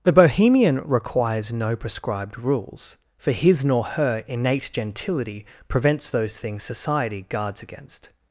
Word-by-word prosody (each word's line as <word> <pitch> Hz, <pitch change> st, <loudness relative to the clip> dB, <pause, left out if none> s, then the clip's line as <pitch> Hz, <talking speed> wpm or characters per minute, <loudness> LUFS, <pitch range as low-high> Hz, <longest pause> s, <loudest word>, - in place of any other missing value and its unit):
The 180 Hz, -, +5 dB
Bohemian 195 Hz, -, +7 dB
requires 115 Hz, -4 st, -1 dB
no 115 Hz, 0 st, -2 dB
prescribed 105 Hz, -1 st, -7 dB
rules, 130 Hz, -2 st, -4 dB, 0.2 s
for -, -, -2 dB
his 170 Hz, -4 st, +4 dB
nor 130 Hz, -4 st, +2 dB
her 120 Hz, -4 st, -1 dB
innate 130 Hz, +2 st, -1 dB
gentility 110 Hz, -, -5 dB, 0.2 s
prevents 145 Hz, +2 st, +1 dB
those 110 Hz, 0 st, -2 dB
things 105 Hz, -2 st, -7 dB
Society 115 Hz, -5 st, -1 dB
guards 105 Hz, -2 st, -4 dB
against. -, -, -14 dB
120 Hz, 130 wpm, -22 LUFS, 110-145 Hz, 0.2 s, Bohemian